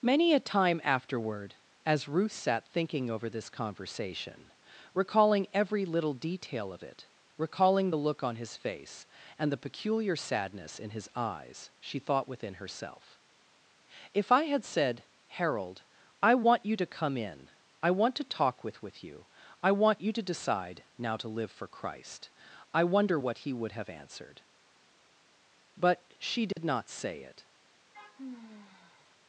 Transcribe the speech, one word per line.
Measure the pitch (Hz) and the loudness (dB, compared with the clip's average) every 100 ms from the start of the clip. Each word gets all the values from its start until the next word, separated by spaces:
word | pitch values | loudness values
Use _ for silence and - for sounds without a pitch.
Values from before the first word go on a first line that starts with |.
Many | 240 285 339 | 4 4 6
a | 302 | 4
time | - 202 185 170 | 4 4 4 4
afterward, | 151 131 - 123 110 104 98 - _ _ | 2 2 2 -2 -2 -4 -8 -14 _ _
as | 156 151 - | 0 0 2
Ruth | 156 214 | 0 0
sat | - - 113 - | -2 0 0 0
thinking | 175 165 147 123 | -4 -2 -2 -2
over | 110 113 | -4 -4
this | 110 - | -6 -8
conversation, | - 113 98 92 - 101 87 - - - _ - - - | -6 -6 -4 -10 -6 -6 -6 -10 -14 -20 _ -20 -20 -6
recalling | 180 190 214 214 208 190 | -2 2 6 6 6 2
every | 196 208 208 | 0 2 0
little | 185 165 156 | 0 2 0
detail | 131 160 180 - 123 98 | -2 -4 -6 -6 -6 -6
of | 90 | -8
it, | 73 - - _ _ - | -14 -16 -20 _ _ -6
recalling | 156 - 190 196 190 | -6 4 6 6 2
the | 160 | 2
look | 147 147 | 0 0
on | 127 113 | -4 -4
his | 117 | -10
face, | - 113 82 71 - - - - - | -6 -6 -6 -12 -18 -20 -20 -20 -4
and | 151 | -2
the | 135 | -2
peculiar | 139 - 208 220 214 | -6 -6 -2 0 0
sadness | 160 - 117 98 98 80 - | -2 -2 -2 -2 -8 -12 -12
in | 104 | -8
his | 107 - 123 | -8 -8 -4
eyes, | 113 82 64 - - _ | -4 -4 -12 -18 -20 _
she | - 139 | -10 -8
thought | - 135 131 | 0 0 0
within | 127 104 | -8 -10
herself, | 90 95 - - - - - _ _ _ _ _ _ _ - - | -8 -12 -10 -12 -14 -20 -20 _ _ _ _ _ _ _ -20 -2
"If | 202 202 | -2 4
I | 254 | 4
had | 311 285 | 6 0
said, | - 170 135 120 - _ _ | 0 2 2 0 -10 _ _
'Harold, | - 170 117 92 92 _ _ - _ | -2 0 0 -4 -10 _ _ -20 _
I | 208 247 | 4 6
want | 226 233 | 6 4
you | 208 214 | 2 -2
to | 175 | -2
come | - 151 131 | -2 -2 0
in; | 104 71 67 _ _ _ | -4 -8 -18 _ _ _
I | 170 | 0
want | 185 233 247 | 4 2 0
to | 285 | -8
talk | - 135 - | 0 0 0
with | 110 - | -10 -8
with | 101 - | -14 -12
you; | 85 73 - - - - | -16 -16 -20 -20 -20 -2
I | 190 | 2
want | 202 214 214 | 4 4 4
you | 202 | -2
to | 220 | -4
decide | 185 165 - 104 90 92 - - | -4 -4 -2 -2 -4 -12 -18 -8
now | 120 110 | -4 -4
to | 117 | -4
live | 110 110 | -4 -6
for | - 101 | -8 -14
Christ,' | - 92 69 - - - _ - - - | -8 -10 -8 -16 -18 -18 _ -20 -20 -4
I | 160 | 0
wonder | 175 196 208 160 | 4 4 4 2
what | 123 117 147 | 0 -4 -6
he | |
would | 123 113 | -4 -4
have | 107 101 | -6 -10
answered." | 80 71 - 65 73 _ _ _ _ _ _ _ _ _ _ _ _ _ | -12 -16 -18 -18 -20 _ _ _ _ _ _ _ _ _ _ _ _ _
But | - 180 175 _ - | 2 4 4 _ -12
she | - - | -6 -2
did | 214 165 160 | -2 -2 0
not | 123 - | -2 -2
say | - 107 78 | -8 -6 -8
it. | 65 - _ _ _ _ _ 415 415 - 269 240 226 214 202 190 180 _ _ _ | -12 -20 _ _ _ _ _ -20 -20 -16 -14 -14 -16 -20 -20 -20 -20 _ _ _